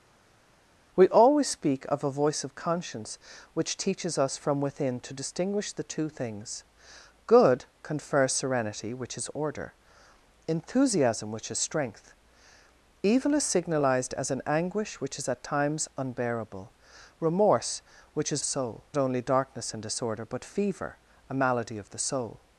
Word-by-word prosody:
We 375 Hz, -, +9 dB
always 265 Hz, +5 st, +8 dB
speak 135 Hz, -4 st, -1 dB
of 145 Hz, +1 st, -2 dB
a 145 Hz, -, +1 dB
"voice 145 Hz, +1 st, 0 dB
of 140 Hz, 0 st, -10 dB
conscience" 165 Hz, -11 st, -5 dB, 0.4 s
which 160 Hz, 0 st, -1 dB
teaches 180 Hz, -5 st, -2 dB
us 135 Hz, -1 st, +2 dB
from 145 Hz, -2 st, -1 dB
within 140 Hz, -3 st, -2 dB
to 135 Hz, -, -12 dB
distinguish 185 Hz, +9 st, -3 dB
the 155 Hz, -, -7 dB
two 155 Hz, 0 st, -4 dB
things: 115 Hz, -6 st, -8 dB, 0.6 s
good 235 Hz, -, +8 dB, 0.2 s
confers 140 Hz, -3 st, +1 dB
serenity, 115 Hz, -5 st, -2 dB
which 125 Hz, -2 st, -8 dB
is 120 Hz, -, -5 dB
order; 150 Hz, +1 st, -5 dB, 0.7 s
enthusiasm, 160 Hz, -, +2 dB
which 110 Hz, -, -8 dB
is -, -, -2 dB
strength; -, -, -2 dB, 0.9 s
evil 260 Hz, +9 st, +4 dB
is 290 Hz, -1 st, +3 dB
signalized 150 Hz, -, +2 dB
as 135 Hz, -, -3 dB
an 130 Hz, -, -2 dB
anguish 180 Hz, +8 st, -1 dB
which 135 Hz, +1 st, -6 dB
is 140 Hz, -1 st, -4 dB
at 125 Hz, -, -4 dB
times 150 Hz, 0 st, 0 dB
unbearable: 120 Hz, -7 st, -5 dB, 0.5 s
remorse, 180 Hz, +5 st, +3 dB, 0.3 s
which 150 Hz, +1 st, -1 dB
is 145 Hz, -, -1 dB
soul 125 Hz, -7 st, -3 dB
only 130 Hz, -3 st, +1 dB
darkness 130 Hz, -2 st, 0 dB
and 110 Hz, -, -9 dB
disorder, 110 Hz, +1 st, -4 dB
but 125 Hz, +2 st, -8 dB
fever, 200 Hz, -1 st, -4 dB, 0.3 s
a 135 Hz, -, -8 dB
malady 120 Hz, -4 st, 0 dB
of 100 Hz, -, -14 dB
the -, -, -16 dB
soul. -, -, -3 dB
140 Hz, 145 wpm, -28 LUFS, 125-165 Hz, 0.9 s, We